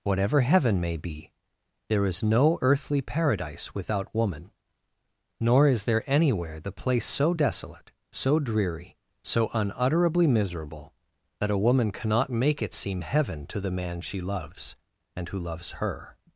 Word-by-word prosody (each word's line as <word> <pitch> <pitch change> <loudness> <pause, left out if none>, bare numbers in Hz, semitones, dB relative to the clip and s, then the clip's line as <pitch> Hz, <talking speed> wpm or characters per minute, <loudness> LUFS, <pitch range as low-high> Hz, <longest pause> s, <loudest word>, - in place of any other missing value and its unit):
Whatever 100 +8 +2
heaven 125 - +3
may 85 -1 -2
be, 75 -1 -10 0.6
there 105 -2 +1
is 95 +3 -2
no 125 +10 +4
earthly 140 +1 +2
paradise 140 - -2
without 100 +1 -4
woman, 100 -5 -2 0.9
nor 125 +6 +5
is 120 -7 +2
there 110 0 +1
anywhere 110 - +1
the 100 +5 -7
place 125 +1 0
so 155 +5 +4
desolate, 155 -5 -1 0.2
so 145 +4 +3
dreary, 95 - -3 0.3
so 115 -2 +2
unutterably 155 - +2
miserable 85 - -2 0.5
that 105 0 -1
a 100 - +1
woman 115 -1 +3
cannot 110 +5 0
make 130 +4 0
it 110 - -2
seem 95 -2 +2
heaven 100 - -2
to 100 - -6
the 95 -1 -3
man 90 -1 -5
she 95 +2 -5
loves, 90 -2 -5 0.4
and 90 -1 -7
who 95 - -5
loves 85 -1 -5
her. - - -6
105 Hz, 150 wpm, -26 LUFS, 90-130 Hz, 0.9 s, nor